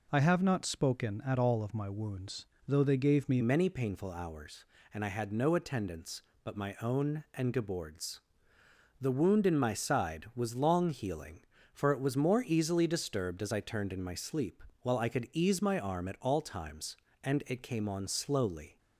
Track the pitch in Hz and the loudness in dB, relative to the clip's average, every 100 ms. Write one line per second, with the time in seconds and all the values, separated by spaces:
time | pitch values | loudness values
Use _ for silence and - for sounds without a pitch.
0 | _ 143 151 180 190 185 - - 139 123 | _ 4 6 6 4 2 0 0 2 2
1 | 113 104 135 127 123 117 104 113 98 101 | -2 -4 0 2 4 2 0 -4 -4 -4
2 | 110 95 98 - - _ - 139 139 135 | -4 -6 -8 -12 -14 _ 0 2 4 4
3 | 143 143 131 127 117 143 185 - 113 92 | 4 4 4 2 4 4 2 0 -4 -2
4 | 98 87 85 78 76 - _ _ - 104 | -6 -6 -8 -10 -14 -18 _ _ -14 -6
5 | 104 95 104 107 139 170 170 127 101 82 | -4 -4 -2 2 2 2 -2 -4 -4 -8
6 | - - _ _ - 92 98 - 117 131 | -12 -14 _ _ -10 -6 -6 -4 -2 0
7 | 143 151 - - 127 123 104 90 78 80 | 0 -4 -8 -4 -2 -2 -4 -6 -6 -10
8 | - - _ _ _ _ _ _ _ _ | -12 -12 _ _ _ _ _ _ _ _
9 | 131 127 175 214 190 151 120 98 - 135 | -2 2 4 4 4 4 2 0 0 2
10 | 85 80 107 120 120 120 151 175 175 147 | 0 -6 -10 -4 -4 2 4 4 2 -2
11 | 98 80 73 82 _ _ _ - 143 135 | -6 -6 -10 -18 _ _ _ 0 0 2
12 | 135 127 156 220 247 160 156 175 170 165 | 0 2 2 2 2 0 2 2 2 0
13 | - 104 90 90 104 107 - 110 101 92 | -2 -4 -4 -4 -4 -4 -4 -4 -4 -4
14 | 90 87 - 156 101 - - _ 123 123 | -6 -6 -6 -4 -4 -8 -20 _ -2 0
15 | 117 147 - 160 180 185 202 196 98 90 | 0 -2 -2 0 2 2 0 0 -2 -2
16 | 90 - 127 151 - 98 76 76 - - | -4 -4 0 0 -2 -8 -10 -10 -12 -14
17 | _ _ 135 143 - 127 - 117 104 98 | _ _ -2 -2 -2 -8 -4 -4 -2 -4
18 | 98 - - 139 113 80 73 _ _ | -4 -4 0 2 2 -2 -14 _ _